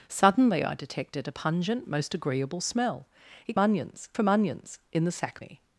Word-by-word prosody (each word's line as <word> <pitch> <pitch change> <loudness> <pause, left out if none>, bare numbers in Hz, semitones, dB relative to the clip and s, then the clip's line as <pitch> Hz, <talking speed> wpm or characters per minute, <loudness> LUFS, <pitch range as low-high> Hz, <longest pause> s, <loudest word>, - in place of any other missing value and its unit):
Suddenly 200 +4 +5
I - - -2
detected 140 0 -7
a - - -5
pungent, 175 - -2
most 145 +2 -2
agreeable 145 0 -3
smell. 240 +6 -1 0.4
It 225 - -7
onions 200 -2 +1
from 230 -5 +1
onions, 200 -2 +1
in 165 -1 +1
the 175 - 0
sack - - -6
me. - - -18
175 Hz, 165 wpm, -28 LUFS, 150-210 Hz, 0.4 s, Suddenly